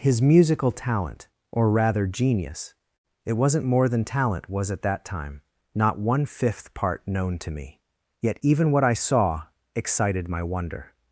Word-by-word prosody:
His 135 -4 +3
musical 155 -1 +6
talent 110 - -5 0.2
or 115 -2 +2
rather 110 -2 +2
genius, 105 0 -2 0.5
it 115 - -3
wasn't 140 +4 +2
more 125 +1 +4
than 120 -2 0
talent 115 -7 -2
was 100 +1 -3
at 95 - -6
that 100 -1 -3
time 70 -5 -9 0.3
not 110 -1 +1
one 120 +7 +1
fifth 120 -7 -4
part - - -3
known 95 -3 -3
to 80 - -8
me, 75 0 -13 0.4
yet 115 -2 -1
even 150 +1 +4
what 140 -1 +4
I 120 -2 +5
saw 100 - +1 0.3
excited 95 -3 -1
my 85 -1 -4
wonder. 85 -1 -7
110 Hz, 160 wpm, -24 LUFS, 95-130 Hz, 0.5 s, musical